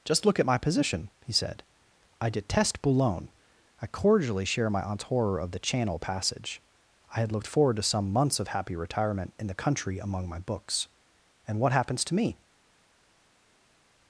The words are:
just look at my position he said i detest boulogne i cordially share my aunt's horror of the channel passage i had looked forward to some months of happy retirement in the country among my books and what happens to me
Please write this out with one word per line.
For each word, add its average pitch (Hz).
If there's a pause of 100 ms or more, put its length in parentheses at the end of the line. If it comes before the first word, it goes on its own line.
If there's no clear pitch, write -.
just -
look 202
at 139
my 127
position 143 (160)
he 113
said - (580)
i 117
detest -
boulogne 131 (540)
i 107
cordially 135
share 110
my 98
aunt's 101
horror 110
of 87
the 92
channel 107
passage - (560)
i -
had 113
looked 107
forward 139
to 107
some 101
months 131
of 98
happy 95
retirement 95
in 110
the 98
country 98
among 92
my 85
books - (600)
and 107
what 131
happens 127
to 160
me 185 (1700)